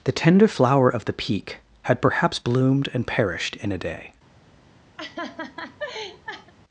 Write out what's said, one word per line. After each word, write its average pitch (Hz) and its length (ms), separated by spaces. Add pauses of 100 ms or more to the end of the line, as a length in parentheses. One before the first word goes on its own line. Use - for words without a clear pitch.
The - 80
tender 190 360
flower 127 420
of 120 160
the - 80
peak - 440 (260)
had 127 180
perhaps - 380
bloomed 131 580
and 120 140
perished - 520
in 104 120
a 92 60
day. 82 360 (2500)